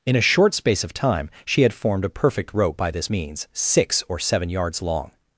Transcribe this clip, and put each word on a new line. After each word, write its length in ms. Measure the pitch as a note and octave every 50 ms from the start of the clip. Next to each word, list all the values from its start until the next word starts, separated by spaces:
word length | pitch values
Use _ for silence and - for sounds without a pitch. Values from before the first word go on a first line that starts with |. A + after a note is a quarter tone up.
| _
In 120 | - C3
a 120 | B2 -
short 280 | - - F3 G3 G#3+ -
space 280 | - _ A#2+ G#2 - -
of 120 | F2 -
time 340 | - - C3+ G#2 D#2 C#2+ - - - -
she 160 | - - D3+
had 140 | C3+ A#2 -
formed 280 | - - A2+ G2+ F#2+ F#2+
a 60 | G2
perfect 460 | _ - - C#3+ - - F2+ - -
rope 200 | G#2 G2+ E2+ D#2
by 140 | - F#2 E2+
this 220 | D#2+ F2 D#2 -
means, 400 | G#2+ F#2+ D#2+ D2 D2+ - - _
six 500 | _ - - - - E3+ - - - - -
or 100 | - F2+
seven 320 | E2+ - - A2+ F#2+ F2 E2+
yards 320 | F2+ F#2 F2+ E2+ D#2+ -
long. 300 | F#2 F2 E2 D#2 C2+ - _ _ _ _ _